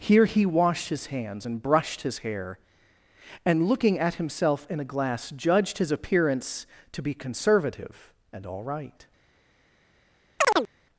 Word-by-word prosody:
Here 220 +1 +8
he 210 -1 +3
washed 175 0 +2
his 150 -4 -4
hands 110 -5 -7
and 115 -1 -6
brushed 155 +4 +1
his 135 -4 -4
hair, 95 -4 -7 0.9
and 170 -1 +3
looking 220 -7 +3
at 170 +1 0
himself 150 -3 -1
in 170 - -4
a 145 - -5
glass 130 -3 -4
judged 185 - +1
his 180 -5 0
appearance 150 -4 0 0.3
to - - -8
be 145 0 -4
conservative 160 - -1 0.2
and 95 - -14
all 95 +2 -9
right. 140 +1 -9
150 Hz, 135 wpm, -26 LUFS, 130-175 Hz, 0.9 s, Here